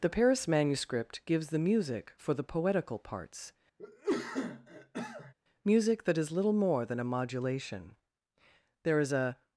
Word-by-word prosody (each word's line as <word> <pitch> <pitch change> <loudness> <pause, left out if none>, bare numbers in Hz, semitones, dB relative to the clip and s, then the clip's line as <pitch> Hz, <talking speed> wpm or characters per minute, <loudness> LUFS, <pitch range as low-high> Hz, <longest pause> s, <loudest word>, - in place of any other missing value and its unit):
The 175 - +3
Paris 245 +5 +4
manuscript 140 -6 +1
gives 160 -2 0
the 155 - +1
music 165 - 0
for 150 - -1
the 145 - -4
poetical 180 +1 0
parts, - - -11 2.1
music 225 +1 +4
that 175 -2 +2
is 155 -1 0
little 195 +5 +2
more 180 - +3
than 120 0 -4
a 120 - -2
modulation. 125 -5 -4 0.9
There 155 -2 +3
is 145 -1 +1
a 130 -2 0
155 Hz, 130 wpm, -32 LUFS, 130-190 Hz, 2.1 s, Paris